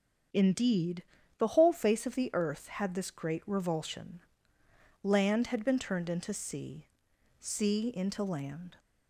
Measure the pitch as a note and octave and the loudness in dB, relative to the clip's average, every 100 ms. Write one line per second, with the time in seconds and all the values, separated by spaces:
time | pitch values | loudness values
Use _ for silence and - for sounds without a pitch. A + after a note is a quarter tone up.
0 | _ _ _ G3+ F#3+ F3 B3 G3+ E3+ F3 | _ _ _ 4 4 4 2 2 0 -4
1 | - - _ _ - - E4+ E4 G#3+ A3 | -12 -20 _ _ 2 8 6 6 2 2
2 | B3+ B3+ B3+ - D#3+ D3+ - - G3+ F#3 | -2 -4 -2 0 -2 -4 -10 -6 -4 -4
3 | - - D#3+ D#3+ - G3 F3+ D#3+ - - | -6 -6 -4 -4 -2 -2 -2 -2 -4 -12
4 | - F3 _ _ _ _ _ _ - _ | -14 -18 _ _ _ _ _ _ -20 _
5 | G3 G3+ G3 A3 A#3+ A#3+ G#3+ C4 - F3+ | 2 4 4 2 0 -2 0 0 0 -2
6 | E3+ F3 - G3 - C#3+ C3+ D3 - _ | -2 -4 -4 -8 -8 -8 -10 -12 -18 _
7 | _ _ _ _ - - G#3 G#3+ A#3 G#3+ | _ _ _ _ -10 -2 0 0 -2 -2
8 | F#3+ - G3+ D#3 C#3 C#3+ F3 - _ _ | -4 -2 -4 -4 -6 -10 -14 -18 _ _